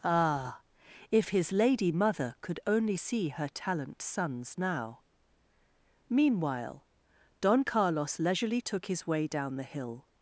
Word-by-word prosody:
Ah, 155 -6 +2 0.5
if 220 -1 +4
his 190 -4 +1
lady 215 -2 +4
mother 165 - +1
could 175 - -6
only 210 -1 +2
see 185 -1 -2
her 145 0 -5
talent 155 -1 -5
sons 130 - -4
now!" 155 -12 -3 1.1
Meanwhile 180 - +1 0.5
Don 225 +8 +5
Carlos 170 - +1
leisurely 220 +8 +1
took 200 -6 -4
his 175 -5 -4
way 155 -1 +1
down 140 -3 -4
the 135 0 -7
hill. 125 -3 -9
170 Hz, 130 wpm, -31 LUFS, 140-205 Hz, 1.1 s, Don